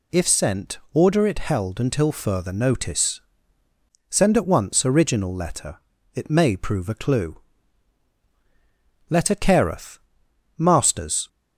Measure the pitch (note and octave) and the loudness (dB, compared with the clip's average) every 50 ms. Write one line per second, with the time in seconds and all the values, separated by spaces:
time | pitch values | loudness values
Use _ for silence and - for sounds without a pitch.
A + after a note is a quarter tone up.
0 | _ _ - F3+ F3 - - - F3+ C3 F#2+ G2 F#2+ - - - - _ - D3+ | _ _ -2 0 0 2 0 0 0 -2 -2 -4 -8 -10 -14 -16 -16 _ 2 4
1 | F3 G3 F#3 G#3 G#3 G#3+ D#3 - - - D#3 A#2 G2 F#2 F#2 - A#2+ B2+ - C#3+ | 4 4 4 2 0 0 0 -4 -2 -2 -2 -2 -2 -4 -4 -2 -4 -2 0 0
2 | D3+ D#3 C#3+ - - G#2+ G2 F#2 F2 F#2 F2+ G#2 A#2+ C3+ A#2+ - - F2+ E2 - | 0 -2 -2 -4 -4 -2 -2 -2 -4 -6 -4 -2 0 0 0 -2 -4 -6 -4 -2
3 | - - - - _ _ _ _ _ _ _ _ _ _ _ _ _ _ _ _ | -4 -4 -4 -8 _ _ _ _ _ _ _ _ _ _ _ _ _ _ _ _
4 | _ _ - - - G#3 G#3+ A#3 - F3 F#3 C3 G2+ F2+ - - - C3 C3 D#3+ | _ _ 0 2 2 4 4 2 2 2 2 2 2 0 -2 -2 0 2 2 2
5 | D#3+ - C3 G#2+ F#2+ F#2 F#2 F2+ F2 F2+ - - - D2 - _ _ _ _ _ | 2 2 0 -2 -2 -4 -6 -6 -6 -8 -8 -10 -12 -14 -16 _ _ _ _ _
6 | _ _ _ C3 - - D3+ E3 E3+ B2+ G2 F2+ - - G#2+ F#2+ F2 F#2+ A2+ _ | _ _ _ -10 -4 0 2 2 4 2 0 -2 -4 -4 -4 -4 -4 -6 -8 _
7 | - - C#3 A#2 F2+ D#2+ - - _ _ _ _ _ _ _ _ _ _ _ _ | -2 -2 0 0 -2 -6 -10 -16 _ _ _ _ _ _ _ _ _ _ _ _
8 | _ _ _ _ _ _ _ _ _ _ _ _ _ _ _ _ _ _ _ _ | _ _ _ _ _ _ _ _ _ _ _ _ _ _ _ _ _ _ _ _
9 | _ _ D#3 E3+ D#3+ - G#3 - - F#3+ F#3+ D#3 G#2+ D#2+ - - - - - _ | _ _ -2 0 0 0 -2 2 4 4 6 6 4 2 -2 -8 -14 -20 -20 _
10 | _ _ _ _ _ _ _ _ _ _ _ - D#3+ F3+ F3 D3 - - - - | _ _ _ _ _ _ _ _ _ _ _ 0 2 4 4 4 4 2 -2 -2
11 | F2 D#2 - - - _ _ _ _ _ _ | -6 -6 -6 -6 -6 _ _ _ _ _ _